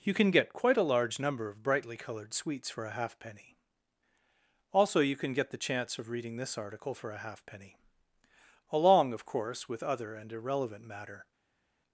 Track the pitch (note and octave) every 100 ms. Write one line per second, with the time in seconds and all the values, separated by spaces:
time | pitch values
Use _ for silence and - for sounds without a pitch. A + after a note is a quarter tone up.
0 | - F#3+ G3+ E3+ A#2 - B3 B3 E3 B2
1 | A#2 - C#3+ C3 G#2+ G#2 A#2 C#3 A#2+ A#2
2 | - A2 G#2+ - E3 C#3 - - A2 A2
3 | A#2 - A2+ G#2 - _ _ _ _ _
4 | _ _ _ _ _ _ _ F#3+ G3+ E3+
5 | C#3 C#3 C#3 C3 - A#2 - B2+ A#2 -
6 | A2 A#2+ A#2 A#2 C3 - G#2 G#2 C#3 A#2+
7 | A#2 G#2 G#2+ G2+ - G#2 G2 _ _ _
8 | _ _ _ _ _ _ _ D#3 F3 F#3+
9 | C3+ A2+ - C3 G#2+ A#2+ - A2+ D3+ B2+
10 | G#2+ G#2+ G#2+ A2+ A#2+ C#3 B2 G#2 A2 G2+
11 | G2+ G2+ - _ _ _ _ _ _